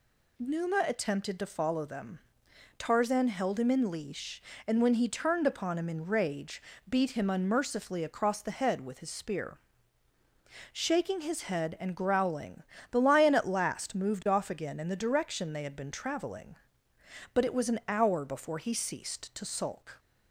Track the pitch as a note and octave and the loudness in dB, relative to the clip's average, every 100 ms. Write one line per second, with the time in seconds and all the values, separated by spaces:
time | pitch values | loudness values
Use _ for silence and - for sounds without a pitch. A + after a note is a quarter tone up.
0 | _ _ _ _ B3 D#4 F4 G4 - A#3+ | _ _ _ _ -2 0 2 2 0 0
1 | - G3 G3 F#3 G3+ - D#3 E3 D3 C#3 | 0 0 -2 -4 -6 0 0 0 -4 -8
2 | - D#3+ _ _ _ - - _ - A#3 | -10 -16 _ _ _ -20 -20 _ 4 4
3 | A#3+ B3+ B3+ F3+ F#3+ G3+ A#3+ C4 A3+ E3 | 6 4 2 2 0 2 2 4 2 -2
4 | C#3+ D3+ - - - - - A3+ A#3+ A#3 | -6 -10 -12 -14 -16 -10 0 4 6 4
5 | A#3+ - D#4 E4+ C#4 - F#3 E3+ E3+ D#3+ | 2 0 0 4 2 0 -4 -2 -4 -6
6 | E3 A3 E3 C#3+ C#3+ - - - - B3+ | 0 0 0 -2 -10 -14 -16 -20 -2 2
7 | C4 A3+ G3 F#3+ F#3 A#3+ C#4 G#3 - F#3 | 2 2 0 2 2 0 0 -6 -6 -4
8 | D#3 - G#3+ G#3 - - C4 F3 C3 C3 | -4 0 0 0 -8 0 0 0 -6 -12
9 | D#3+ - - F3+ - - _ _ _ _ | -12 -10 -4 -4 -4 -12 _ _ _ _
10 | _ _ _ _ _ - - - - E4 | _ _ _ _ _ -20 -14 -6 2 2
11 | E4+ F#4+ D4+ D#4+ - F3 D#3+ - F#3 F3 | 2 -4 -4 -6 -2 -2 -2 -4 -6 -2
12 | F#3+ F#3+ F#3 D3+ - - - - - B3 | 2 2 2 -2 -8 -14 -20 -20 -2 4
13 | C4 D4+ D4+ C#4 - F#3+ E3+ - - F#3+ | 6 8 8 6 2 2 0 0 -6 -2
14 | G3 G#3 G3+ G3 F#3+ D#3 D3+ C#3+ E3 F#3 | 0 0 2 2 0 -8 -6 -6 -4 -2
15 | A3+ C#4+ D#4+ - E3 D3+ C#3+ C#3 C#3 - | 2 0 0 -6 -4 -4 -6 -8 -10 -8
16 | C4 C#4 C3+ F#2 - - _ _ _ _ | -6 -6 -8 -10 -14 -20 _ _ _ _
17 | - - - B3 B3 B3+ A#3 A3+ - G#3 | -20 -20 2 2 4 0 0 0 0 4
18 | A3+ E3+ C#3 C3+ - D#3+ A#3 A3+ - - | 4 4 -2 -8 -6 -6 -2 -4 -4 -8
19 | - - - - G3 - D3 - - - | -10 -10 -12 -12 -8 -4 -4 -6 -16 -20
20 | _ _ _ | _ _ _